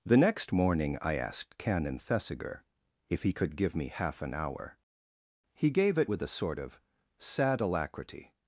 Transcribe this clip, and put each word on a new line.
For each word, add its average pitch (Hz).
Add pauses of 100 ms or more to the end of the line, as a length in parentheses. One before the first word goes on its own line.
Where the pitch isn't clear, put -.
The 117
next 190
morning 85
I 80
asked -
Canon 76
Thesiger - (480)
if 87
he 98
could 87
give 87
me 73
half -
an 67
hour. 73 (760)
He 151
gave 190
it 156
with 101
a 73
sort 78
of 67 (360)
sad 135
alacrity. - (140)